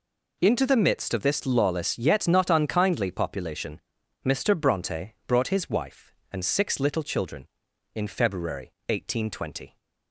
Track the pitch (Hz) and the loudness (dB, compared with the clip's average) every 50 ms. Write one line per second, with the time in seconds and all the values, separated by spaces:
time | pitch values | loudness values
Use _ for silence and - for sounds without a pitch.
0 | _ _ _ _ _ _ _ _ 175 202 247 - 269 226 269 240 196 123 104 - | _ _ _ _ _ _ _ _ 4 4 4 4 2 2 4 4 4 2 2 0
1 | - - - 107 - 135 147 - - 135 123 120 107 95 87 87 85 - - - | -2 -4 -4 0 0 0 -2 0 -2 0 2 4 2 2 2 0 -2 -4 -4 0
2 | 113 143 196 - - 170 170 185 180 - 170 156 151 - - 180 185 190 175 117 | 2 2 2 2 2 2 2 2 4 4 2 2 2 2 2 2 2 2 2 0
3 | 101 92 - - 101 - - 101 90 85 76 - - 78 76 73 _ _ _ _ | -2 -2 0 -2 -2 -2 -2 -6 -6 -4 -6 -6 -8 -8 -10 -12 _ _ _ _
4 | _ _ _ _ _ 131 135 - - - 208 160 143 135 104 92 85 - 85 80 | _ _ _ _ _ -2 -2 0 2 0 0 4 4 2 2 2 -2 -4 -4 -6
5 | 90 104 _ _ _ - 123 123 131 - 190 190 - - 113 85 71 69 - - | -6 -8 _ _ _ 2 2 2 2 2 -2 -2 -2 0 -2 -2 -2 -4 -12 -20
6 | - - _ _ _ _ - 95 90 - - - 202 - - - 135 143 - 160 | -20 -20 _ _ _ _ -8 -6 -4 -2 0 -2 -2 -2 -2 0 0 0 0 -2
7 | 147 - - 117 95 85 80 69 67 _ _ _ _ _ _ _ _ _ _ 110 | -4 -2 -2 -2 -2 -2 -6 -14 -14 _ _ _ _ _ _ _ _ _ _ -6
8 | 107 104 - - 123 107 95 90 85 82 71 67 64 - _ _ _ - 113 101 | -6 -6 0 0 0 0 0 -2 -4 -4 -4 -6 -10 -14 _ _ _ -4 -4 -4
9 | _ - - 117 110 110 - - - 78 - - 67 - _ _ _ _ _ _ | _ -4 -4 -2 -2 -2 -4 -6 -8 -8 -8 -12 -14 -16 _ _ _ _ _ _
10 | _ _ | _ _